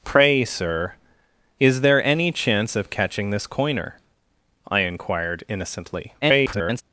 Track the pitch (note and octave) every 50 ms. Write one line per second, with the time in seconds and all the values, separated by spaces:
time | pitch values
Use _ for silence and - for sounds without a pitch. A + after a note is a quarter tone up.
0 | _ - - C#3 C#3 C#3+ C#3+ C3+ B2 - - - F#2 E2+ E2 D#2+ F2 F#2 - _
1 | _ _ _ _ _ _ _ _ _ _ _ _ C#3 C3+ B2+ C3 C3 C#3 C#3 C#3
2 | - C3+ D3 D#3+ E3+ F3 D#3 - - B2+ G#2+ G2+ A2 A2 - G#2+ G2+ - - -
3 | G2+ F#2 - - G2+ G2+ G#2 G2+ - - - - C#3 D3+ C#3+ G#2 E2+ - - _
4 | _ _ _ _ _ _ _ _ _ _ _ _ _ - G2 G2+ F#2+ F2+ F2 F2
5 | - - F#2+ E2+ E2+ E2+ F2 E2 - - A2 F#2+ F2+ - - - E2+ - - F2
6 | - - _ _ C#3+ D3+ C#3 C#3 C3+ B2+ - G#2 E2+ F#2 A#2 - _ _